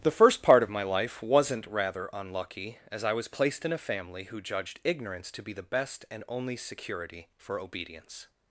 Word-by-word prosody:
The 155 - +6
first 225 - +8
part 125 - +10
of 110 - -3
my 105 0 -3
life 95 +4 -1
wasn't 130 0 +3
rather 95 -3 -2
unlucky, 95 +2 -8
as 110 0 -7
I 105 - +2
was 115 +1 -3
placed 140 +3 0
in 165 - -1
a 165 - 0
family 95 - -6
who 105 +3 -11
judged 95 -1 -6
ignorance 100 - -3
to - - -10
be 110 - -9
the 100 - -10
best 130 +9 -4
and 110 -1 -11
only 125 +1 -5
security 85 -6 -9
for - - -6
obedience. - - -10
105 Hz, 200 wpm, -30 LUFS, 95-125 Hz, -, part